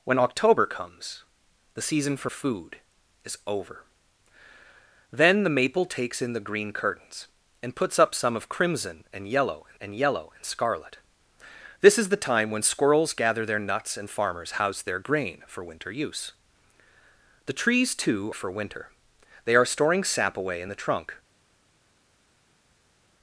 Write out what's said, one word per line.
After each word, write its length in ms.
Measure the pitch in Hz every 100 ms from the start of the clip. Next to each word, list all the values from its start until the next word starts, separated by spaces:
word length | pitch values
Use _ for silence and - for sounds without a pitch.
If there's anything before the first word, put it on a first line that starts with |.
When 140 | - 127
October 480 | 123 - 220 143
comes, 600 | 104 - 90 87 - - _ _ _ _ _
the 60 | -
season 360 | - 156 139 139
for 140 | 135
food 480 | - 139 101 80 - _ _ _ _
is 120 | - - -
over. 360 | 104 87 - - _ _ _ _ - - - - - _ _ _
Then 320 | 120 165 202
the 80 | 190
maple 360 | 139 127 180 175
takes 360 | - 123 -
in 120 | 123
the 60 | 117
green 320 | 104 107 104
curtains 540 | 101 107 87 - - - _ _ _
and 100 | 120
puts 240 | - 135 -
up 160 | 160
some 220 | - 123 113
of 120 | -
crimson 540 | - 175 147 95 80 -
and 160 | 101 98
yellow 380 | 135 123 78 -
and 120 | -
and 160 | 101 104
yellow 360 | 139 101 78
and 120 | -
scarlet. 540 | - - 117 87 - - _ _ _ _ - - - -
This 180 | 196 233
is 80 | 190
the 100 | 202
time 320 | - 117 107
when 140 | 107
squirrels 480 | - - 143 151 160
gather 340 | - 113 113
their 140 | 110 107
nuts 380 | 101 101 - 110
and 120 | 101
farmers 420 | - 101 87 85
house 300 | - 104 98
their 180 | - 92
grain 440 | 98 147 110 - -
for 180 | -
winter 260 | 87 80 87
use. 400 | 117 127 - - - _ _ _ _ _ _ - _ _ _ -
The 60 |
trees, 400 | 135 233 247 254
too, 380 | - - 104 104
for 180 | - 98
winter. 400 | 98 101 - - _ _ _ _ -
They 100 | -
are 100 | 120
storing 380 | 123 - 147 185
sap 340 | 185 - 101 101
away 260 | 95 87
in 80 | 92
the 60 | 101
trunk. 420 | - 104 78 - _ _ _ _ _ _ _ _ _ _ _ _ _ _ _ _ _ _ _ _